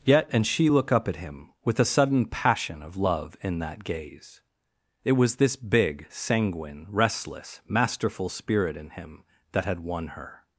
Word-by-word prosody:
Yet 145 +3 +6
and 115 -3 +3
she 160 +7 +3
look 140 -3 +4
up 115 -3 +3
at 95 - -2
him 70 +1 -13
with 115 -1 0
a 125 - +6
sudden 135 0 +3
passion 75 -2 0
of 80 +4 -15
love 90 -6 -1
in 90 -3 -3
that 80 -2 -8
gaze 80 -2 -9 0.6
it 130 - +2
was 125 -2 +4
this 135 0 +3
big, 105 - +1
sanguine, 85 -10 -2
restless, 110 +2 -1
masterful - - 0
spirit 100 -8 -1
in 75 +1 -14
him 85 -4 -16 0.3
that - - 0
had 90 -3 -3
won 85 -1 -6
her. 75 - -15
100 Hz, 170 wpm, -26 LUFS, 80-120 Hz, 0.6 s, Yet